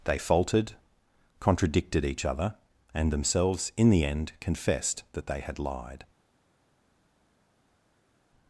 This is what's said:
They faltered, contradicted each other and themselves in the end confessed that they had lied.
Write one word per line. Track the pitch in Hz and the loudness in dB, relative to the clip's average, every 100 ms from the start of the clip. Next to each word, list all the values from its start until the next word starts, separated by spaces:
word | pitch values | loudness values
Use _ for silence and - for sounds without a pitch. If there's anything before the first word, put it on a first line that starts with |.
They | - 69 | -2 -4
faltered, | - 85 90 110 110 - _ _ _ _ _ _ | 2 2 4 0 -2 -12 _ _ _ _ _ _
contradicted | - 90 90 87 - 80 | 2 4 4 2 0 -2
each | 71 65 | -2 -2
other | 71 65 98 - _ _ _ | -4 -2 -4 -4 _ _ _
and | 80 80 | -2 0
themselves | 73 71 90 92 92 - - | 0 0 2 0 0 -6 4
in | 113 | 6
the | 92 | 6
end | 73 76 78 - | 2 -2 -6 -8
confessed | - 80 - 69 - - - | -6 -2 -2 -2 -2 -6 -8
that | 80 73 | -10 -6
they | 71 | -8
had | 69 69 | -6 -6
lied. | 71 65 60 65 - _ _ _ _ _ _ _ _ _ _ _ _ _ _ _ _ _ _ _ _ _ _ _ | -6 -6 -10 -16 -20 _ _ _ _ _ _ _ _ _ _ _ _ _ _ _ _ _ _ _ _ _ _ _